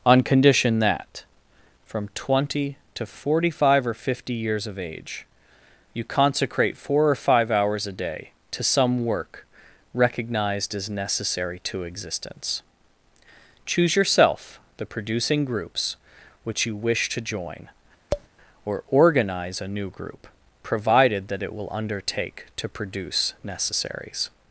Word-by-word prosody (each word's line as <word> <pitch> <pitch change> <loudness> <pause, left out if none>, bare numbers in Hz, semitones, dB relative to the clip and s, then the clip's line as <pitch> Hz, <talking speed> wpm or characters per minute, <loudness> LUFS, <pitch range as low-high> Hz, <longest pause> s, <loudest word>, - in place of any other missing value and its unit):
on 125 +1 +8
condition 130 -4 +5
that, 105 -5 0 0.6
from 105 -2 -6
twenty 140 +1 -1 0.2
to 120 - -5
forty 155 +10 0
five 140 -3 +4
or 120 - -1
fifty 125 +1 -4
years 110 -2 -2
of 100 -3 -9
age, 85 -4 -9 0.7
you 115 - -5
consecrate 140 +2 +2
four 150 +2 +2
or 145 - +4
five 115 -2 +3
hours 105 0 +1
a 100 - -6
day 95 - -7 0.2
to - - -5
some 125 -3 +3
work 115 - -4 0.5
recognized 115 -4 0
as 100 0 -5
necessary 100 -3 -2
to 95 - -4
existence. 85 -1 -5 1.1
Choose 175 -2 +3
yourself 195 -1 +4 0.2
the - - -6
producing 120 +7 -1
groups 120 -5 -3 0.5
which 115 -1 0
you 115 -2 -5
wish 115 +2 +1
to 120 - -3
join, 105 -6 -8 1.0
or 105 -1 -4
organize 105 - +4
a 95 - -7
new 100 -2 -6
group, - - -13 0.4
provided 110 -2 +4
that 100 - -5
it - - -6
will 105 -2 -9
undertake 105 -2 -4
to - - -4
produce 95 -3 -2
necessaries. - - -3
110 Hz, 125 wpm, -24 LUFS, 100-130 Hz, 1.1 s, on